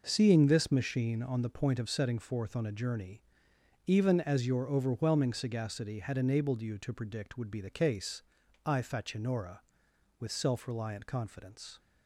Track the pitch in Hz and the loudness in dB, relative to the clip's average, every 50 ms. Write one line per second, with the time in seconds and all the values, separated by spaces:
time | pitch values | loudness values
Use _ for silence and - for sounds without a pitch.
0 | - - - - 214 208 185 156 147 139 156 160 - - 143 131 117 - - 131 | -6 -4 2 6 8 10 10 10 10 8 6 4 4 2 2 0 0 0 -4 -2
1 | 117 113 113 113 120 127 127 123 120 120 - - 151 139 127 113 117 - - - | -2 -2 -2 -4 -4 -2 -2 -2 -2 -4 -2 0 0 0 0 0 -2 -4 -2 -2
2 | 139 123 120 110 - - 131 120 113 101 - 120 110 107 104 104 123 123 120 110 | 0 0 0 -4 -4 -4 -4 -4 -4 -4 -4 -4 -4 -4 -6 -4 -4 -4 -4 -4
3 | 95 92 101 - _ _ _ _ _ _ _ _ _ _ _ _ _ - 185 202 | -6 -10 -14 -18 _ _ _ _ _ _ _ _ _ _ _ _ _ 4 4 4
4 | 190 196 180 170 156 147 143 131 120 123 127 123 131 143 143 139 131 135 123 - | 6 6 4 4 4 2 0 0 2 0 0 0 0 0 0 0 2 0 0 2
5 | 160 160 160 151 139 123 113 - - 123 113 113 113 107 - - 117 104 107 107 | 2 4 4 4 2 2 0 -2 -6 -4 -4 -4 -6 -6 -6 -8 -8 -6 -8 -8
6 | - - 139 131 127 127 135 147 147 143 131 110 113 110 107 98 - - 117 - | -6 -4 -2 0 2 2 2 2 2 0 -2 -2 -4 -6 -8 -8 -8 -10 -8 -8
7 | 117 104 110 110 101 - - 123 117 104 104 107 92 98 _ - 165 156 117 95 | -8 -8 -8 -10 -10 -10 -10 -10 -8 -8 -8 -8 -10 -10 _ 0 2 2 2 -2
8 | - - - - _ _ _ _ _ _ _ _ _ 156 143 131 117 - - 113 | -6 -10 -12 -12 _ _ _ _ _ _ _ _ _ -2 -2 -2 -2 -4 -6 -6
9 | - - - 107 110 123 127 117 95 90 90 - _ _ _ _ _ _ _ _ | -6 -8 -8 -6 -4 -2 -2 -4 -4 -8 -12 -18 _ _ _ _ _ _ _ _
10 | _ _ _ _ 117 110 - - - 139 127 - - - 120 113 110 110 104 101 | _ _ _ _ -10 -8 -6 0 0 0 0 0 -4 -8 -6 -4 -4 -6 -6 -8
11 | - - - 127 113 104 - - 92 92 110 - - - - - _ _ _ _ | -8 -6 -6 -4 -6 -6 -10 -16 -18 -18 -18 -16 -18 -18 -18 -20 _ _ _ _
12 | _ | _